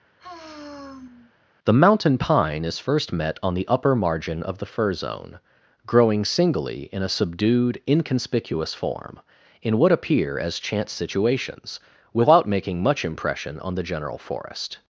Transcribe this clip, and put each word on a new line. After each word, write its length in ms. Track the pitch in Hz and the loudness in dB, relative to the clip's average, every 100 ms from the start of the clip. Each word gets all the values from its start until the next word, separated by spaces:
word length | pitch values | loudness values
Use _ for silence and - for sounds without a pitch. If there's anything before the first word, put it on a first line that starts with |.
| _ _ 359 339 311 302 294 285 277 269 254 240 240 _ _ _ | _ _ -18 -16 -16 -16 -14 -14 -14 -16 -18 -20 -20 _ _ _
The 80 | - | 2
Mountain 440 | 117 180 214 165 127 | 6 6 6 2 2
Pine 480 | - 147 78 76 | 2 2 2 -2
is 140 | 82 - | -4 -6
first 340 | - 147 - | -2 -2 -2
met 240 | 87 78 - | -2 -2 -2
on 100 | 95 | -2
the 140 | 87 - | -2 0
upper 280 | 120 139 | 2 2
margin 460 | 127 90 80 87 82 | 2 0 0 -4 -6
of 160 | 90 92 | -6 -8
the 80 | |
fir 280 | - - 107 | -8 -2 0
zone, 440 | 90 62 52 50 85 _ _ _ _ | 0 -6 -8 -14 -20 _ _ _ _
growing 400 | - 117 117 104 | 2 6 6 4
singly 640 | 104 - 175 95 65 60 69 | 0 2 2 2 -2 -8 -8
in 120 | 98 | -4
a 60 | 95 | -4
subdued, 720 | - 90 85 107 120 123 113 - | -2 -2 2 2 2 0 -4 0
inconspicuous 880 | 156 156 127 - 120 - 80 78 | 0 2 -2 0 -4 -2 -6 -6
form, 460 | - 80 50 50 - _ _ _ _ | -4 -6 -6 -12 -18 _ _ _ _
in 160 | 113 110 | 0 4
what 140 | 175 | 4
appear 480 | 170 - 139 71 69 | 2 2 0 2 -2
as 180 | 82 - | -4 -6
chance 340 | - 104 104 | -4 -4 -4
situations, 880 | - 85 98 110 139 - - - - _ _ _ | -6 -4 0 0 0 -4 -12 -16 -18 _ _ _
without 340 | 113 117 170 - | 2 8 6 6
making 340 | 98 98 87 | -2 0 0
much 240 | 107 139 | 0 0
impression 540 | 85 78 80 69 71 76 | -4 -4 -4 -4 -8 -8
on 160 | 92 | -6
the 80 | 92 | -4
general 340 | 85 80 73 - | -4 -6 -6 -10
forest. 600 | - 62 - - - - _ _ | -8 -10 -8 -10 -12 -12 _ _